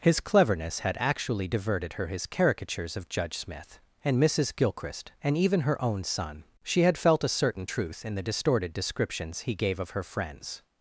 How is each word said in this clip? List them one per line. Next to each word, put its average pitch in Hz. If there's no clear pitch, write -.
His 170
cleverness 95
had -
actually 113
diverted 95
her 92
his 87
caricatures -
of 90
Judge -
Smith -
and 131
Missus 151
Gilchrist -
and 143
even 185
her 143
own 104
son. 76
She -
had 175
felt 160
a 131
certain 101
truth 87
in 110
the 98
distorted 98
descriptions -
he 113
gave 95
of 92
her 98
friends. -